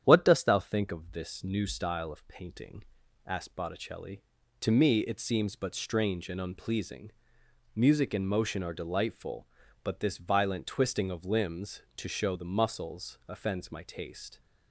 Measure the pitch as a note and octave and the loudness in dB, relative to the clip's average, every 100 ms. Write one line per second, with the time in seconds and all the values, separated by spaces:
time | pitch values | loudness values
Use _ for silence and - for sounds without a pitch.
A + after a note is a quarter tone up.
0 | - F3 F3+ E3 - G2+ - G#2+ G2+ E2 | 10 8 10 6 6 2 2 -2 -2 -6
1 | E2 E2 E2 - F#2+ G2+ G2+ - F2 E2+ | -8 -8 -8 -8 -4 -2 -2 -2 -2 -2
2 | E2 D2+ - - F2+ - - G#2 - - | -4 -10 -16 -14 -14 -12 -14 -14 -18 -20
3 | _ _ - F#2 - - E2+ E2+ - E2+ | _ _ -8 -8 -6 -8 -6 -8 -12 -10
4 | F2 G2 _ _ _ _ - A2+ D#3 G#2+ | -10 -14 _ _ _ _ 4 6 6 4
5 | G#2+ A2+ - A#2 G#2 - F#2+ - - A2 | 2 -6 -2 0 -2 -4 -8 -6 -2 0
6 | G#2+ F2+ E2+ F2+ F#2 F#2 - A2+ F#2 B1+ | 2 -2 -6 -6 -6 -6 -2 -2 -4 -12
7 | G#2+ _ _ _ _ _ _ G#2+ B2+ D3+ | -16 _ _ _ _ _ _ 4 4 4
8 | C3+ G2+ F#2+ G#2 A2+ G2 F2 E2 E2+ F#2 | 2 0 2 0 0 -2 -4 -6 -2 0
9 | A2 - D2+ A1+ - _ - _ - F#2 | 0 -4 -10 -10 -12 _ -20 _ -6 -2
10 | G#2 - F2+ G2+ G2+ F#2 - - B2+ - | -2 -2 2 4 4 -2 -4 0 0 2
11 | F#2+ F2 F2+ A2 F#2 E2+ G2+ - _ - | -2 -4 0 2 2 -4 -8 -12 _ -10
12 | - - G2+ F#2 F2 G2+ A2+ - E2 F2 | -8 -2 -2 -2 -2 2 2 0 -10 -10
13 | - - - F2+ A2 F#2 - D#2 - - | -14 -16 -16 -6 -4 -4 -6 -12 -12 -10
14 | D#2+ - - - _ _ _ | -10 -12 -18 -20 _ _ _